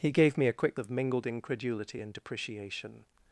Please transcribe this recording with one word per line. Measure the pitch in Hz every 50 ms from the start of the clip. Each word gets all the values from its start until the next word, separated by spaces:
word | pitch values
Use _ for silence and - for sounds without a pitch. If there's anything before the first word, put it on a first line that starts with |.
He | - 151
gave | 135 175 160 151 135
me | - 135
a | 120 110
quick | - - 147 -
of | - 110 98
mingled | 123 127 131 131 127 123 117
incredulity | 127 117 117 - - 139 120 127 123 117 107 107 - - 113
and | 107 107
depreciation. | 101 - _ - 131 110 - - 110 104 101 98 - - - 107 110 113 110 _ _ _ _ _